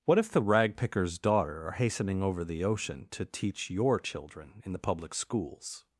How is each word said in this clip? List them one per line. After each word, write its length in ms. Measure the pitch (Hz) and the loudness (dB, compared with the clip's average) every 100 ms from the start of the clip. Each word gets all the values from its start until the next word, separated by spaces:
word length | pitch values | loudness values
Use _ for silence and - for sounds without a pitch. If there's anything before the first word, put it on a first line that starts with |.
What 140 | - 185 | 6 4
if 140 | 214 | 4
the 100 | 160 | 2
ragpicker's 760 | 101 107 110 - 120 104 87 87 | 6 6 4 0 -2 0 0 0
daughter 480 | 107 107 76 78 80 | 4 4 2 -4 -6
are 60 | |
hastening 500 | 87 120 - 101 95 | 0 0 0 -2 0
over 200 | 98 90 | 0 -2
the 200 | 85 82 | -4 -2
ocean 460 | 95 107 - 71 98 | 0 0 -4 -8 -12
to 140 | - 95 | -8 -8
teach 440 | - 104 - - | -4 -4 -4 -6
your 300 | 95 127 117 | 0 2 2
children 640 | - - 73 - 73 107 | -2 -10 -12 -16 -18 -12
in 100 | 95 | -8
the 60 | 90 | -4
public 360 | - 85 80 | -2 -2 -4
schools? 720 | - - 117 80 - - - _ | -8 -4 -4 -4 -10 -14 -16 _